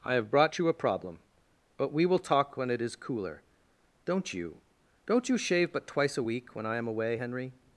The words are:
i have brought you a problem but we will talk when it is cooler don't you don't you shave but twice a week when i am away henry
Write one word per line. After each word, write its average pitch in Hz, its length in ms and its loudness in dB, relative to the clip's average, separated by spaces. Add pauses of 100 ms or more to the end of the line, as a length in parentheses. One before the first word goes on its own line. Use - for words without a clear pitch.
i 127 120 0
have 110 160 0
brought 147 260 4
you 170 100 2
a 165 60 2
problem 92 460 -2 (580)
but 139 160 -2
we 156 120 4
will 180 140 4
talk 139 380 2
when 127 120 -2
it 120 120 0
is 117 140 -4
cooler 95 480 -6 (600)
don't 185 280 -2
you 85 280 -8 (440)
don't 240 220 2
you 254 100 2
shave 175 360 0
but - 140 -4
twice 143 300 0
a 139 60 -2
week 117 320 -4
when 110 120 -6
i 110 100 -2
am 117 100 -4
away 113 320 -2
henry 127 380 -8 (220)